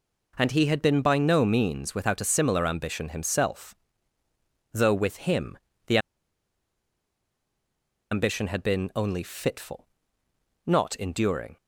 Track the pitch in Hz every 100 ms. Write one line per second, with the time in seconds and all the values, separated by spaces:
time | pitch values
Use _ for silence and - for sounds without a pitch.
0 | _ _ _ - 123 143 147 156 151 143
1 | 139 143 147 165 107 117 101 69 69 101
2 | 107 98 101 - 151 90 85 82 78 -
3 | 78 82 80 - 139 - - - _ _
4 | _ _ _ _ _ _ _ 110 113 101
5 | 101 - - 143 62 - _ _ - 113
6 | - _ _ _ _ _ _ _ _ _
7 | _ _ _ _ _ _ _ _ _ _
8 | _ 104 104 - 101 98 104 95 95 -
9 | 104 90 - - - - - - _ _
10 | _ _ _ _ _ _ - 175 78 -
11 | 95 85 107 76 57 -